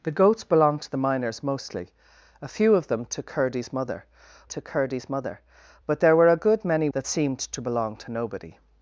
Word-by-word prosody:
The 160 - -3
goats 195 +8 +4
belonged 150 -5 +4
to - - -13
the 140 - -4
miners 130 -4 -2
mostly 135 -10 -6 0.5
a - - -10
few 215 0 +4
of 175 -7 0
them 120 +1 -3
to - - -6
Curdie's 125 -2 -3
mother 130 -1 -6 0.4
to - - -9
Curdie's 130 -2 -4
mother; 135 -1 -6 0.5
but 150 -1 -1
there 160 -2 +7
were 170 +1 +7
a 170 - +6
good 215 +3 +2
many 155 -3 +1
that 135 -1 -4
seemed 140 -5 -1
to 140 - -5
belong 120 -3 -3
to 120 - -13
nobody. 115 -8 -7
135 Hz, 195 wpm, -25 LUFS, 125-160 Hz, 0.5 s, there